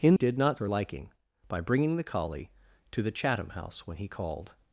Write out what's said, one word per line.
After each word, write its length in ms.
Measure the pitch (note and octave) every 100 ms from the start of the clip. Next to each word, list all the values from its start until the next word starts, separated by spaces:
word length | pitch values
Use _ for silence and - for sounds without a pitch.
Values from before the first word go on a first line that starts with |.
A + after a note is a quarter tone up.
In 140 | D3+
did 260 | F#3 B2 B2+
not 220 | C#3
her 140 | C3 G#2
liking 460 | G#2 G2+ C2+ - _ _ _ _
by 140 | F2
bringing 340 | E2+ B2+ D#3
the 80 | E3
collie 480 | D#3+ G2+ E2 D2 G2+ _ _ _ _
to 100 | -
the 120 | G#2+
Chatham 380 | - C#3 A#2 F2
house 360 | F2+ F2+ - -
when 80 |
he 140 | E2+ G2+
called. 420 | - F2 D#2 F2+ - _